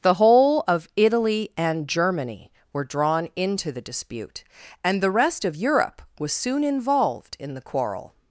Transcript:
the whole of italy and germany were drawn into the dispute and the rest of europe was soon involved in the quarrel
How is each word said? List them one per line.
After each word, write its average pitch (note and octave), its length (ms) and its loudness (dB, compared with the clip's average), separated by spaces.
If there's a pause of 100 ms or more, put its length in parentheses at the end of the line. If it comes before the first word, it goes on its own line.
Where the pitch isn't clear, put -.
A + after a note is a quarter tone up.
the F3+ 140 4
whole B3 520 6
of E3+ 280 0
italy A3 600 2
and D#3+ 320 -2
germany D3+ 640 -2 (220)
were C#3+ 100 -4
drawn D#3 520 -2
into F#3+ 360 -4
the B2 100 -10
dispute - 600 -12 (400)
and F#3+ 180 0
the F#3+ 100 2
rest C4 340 0
of D#3+ 100 -2
europe A#3+ 460 0 (160)
was D3+ 160 -6
soon C4+ 300 -2
involved C4+ 760 -2
in C#3 140 -10
the C3 80 -10
quarrel G2 540 -6 (160)